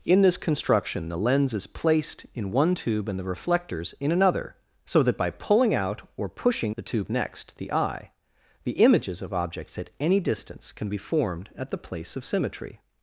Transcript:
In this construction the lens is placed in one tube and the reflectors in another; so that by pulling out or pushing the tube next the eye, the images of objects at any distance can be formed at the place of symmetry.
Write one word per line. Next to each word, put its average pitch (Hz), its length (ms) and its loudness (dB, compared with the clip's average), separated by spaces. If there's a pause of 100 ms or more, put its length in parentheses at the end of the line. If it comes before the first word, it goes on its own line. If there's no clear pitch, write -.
In 196 200 6
this 185 140 6
construction 101 720 0
the 85 80 -2
lens 127 360 2
is 104 140 -2
placed - 680 0
in 101 180 -4
one 151 220 4
tube 107 340 -2
and 95 120 -2
the 92 140 -4
reflectors 90 680 -4
in 143 120 0
another; 170 440 0 (280)
so 156 200 2
that 117 120 2
by 101 140 -2
pulling 214 460 2
out 101 420 -4
or 107 100 -2
pushing - 480 0
the 113 60 -8
tube 98 260 -2
next - 480 -4
the - 160 -8
eye, - 400 -4 (540)
the 123 60 0
images 180 500 4
of 92 100 -8
objects 85 460 -4
at 92 140 -8 (100)
any 185 180 2
distance - 540 -4
can 104 160 -6
be 101 80 -2
formed 98 580 -2
at - 160 -8
the 190 60 -4
place - 400 -8
of 127 80 -8
symmetry. - 560 -4 (200)